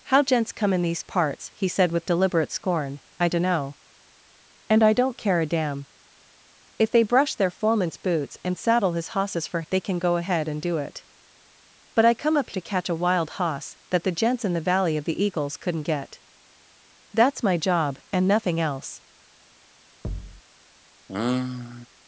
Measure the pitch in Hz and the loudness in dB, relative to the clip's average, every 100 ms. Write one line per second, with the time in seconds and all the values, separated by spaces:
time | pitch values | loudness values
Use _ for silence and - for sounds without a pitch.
0 | - 269 277 247 220 - 202 180 170 170 | 4 2 4 2 0 -2 0 2 0 -2
1 | - 190 151 - - - 185 - 180 165 | -4 -2 0 -2 -14 -4 -2 2 2 0
2 | - 175 190 175 147 - 190 170 139 139 | 0 0 2 2 -2 -4 -2 -2 -2 -8
3 | _ - 175 170 180 170 139 - _ _ | _ -2 0 0 0 0 -4 -10 _ _
4 | _ _ _ _ _ _ _ 220 220 214 | _ _ _ _ _ _ _ 4 6 4
5 | 262 240 214 175 156 165 151 143 139 _ | 0 -2 0 0 2 0 -2 -4 -10 _
6 | _ _ _ _ _ _ _ - 220 233 | _ _ _ _ _ _ _ -2 2 4
7 | 220 247 294 - 190 - 214 226 170 - | 4 2 2 0 -2 0 0 2 0 -2
8 | 185 165 143 - 180 180 - 233 196 170 | -2 0 -2 -6 -6 -2 2 2 2 0
9 | - 202 196 170 - 170 160 190 - 180 | -4 -4 -2 -4 -4 -6 -2 -2 -2 -2
10 | 180 175 175 170 156 151 175 165 139 - | 0 0 0 -2 -2 -4 -2 -2 -4 -10
11 | - _ _ _ _ _ _ _ _ - | -20 _ _ _ _ _ _ _ _ 4
12 | 226 233 294 311 - 190 - 190 - 165 | 4 4 0 0 -2 -8 -4 -4 -2 -2
13 | 175 180 156 - 170 139 - - - 180 | 0 0 -2 -4 -4 -4 -10 -18 -4 -2
14 | 190 170 226 247 190 170 165 185 180 151 | 0 0 0 0 -2 -2 0 0 0 0
15 | - - 208 160 147 - - 160 151 147 | -2 -2 -2 0 -6 -4 -4 -4 -2 -4
16 | - - - _ _ _ _ _ _ _ | -6 -16 -20 _ _ _ _ _ _ _
17 | _ 202 254 - 208 175 190 175 151 139 | _ 2 2 4 0 0 2 2 0 -4
18 | _ 185 185 214 - 165 160 135 - - | _ 0 2 2 2 -2 -2 -4 -10 -18
19 | - _ _ _ _ _ _ _ _ _ | -20 _ _ _ _ _ _ _ _ _
20 | - 50 50 - _ _ _ _ _ _ | -8 -8 -10 -20 _ _ _ _ _ _
21 | - 98 120 127 127 123 120 120 120 _ | -10 -4 -2 -2 -4 -8 -10 -14 -18 _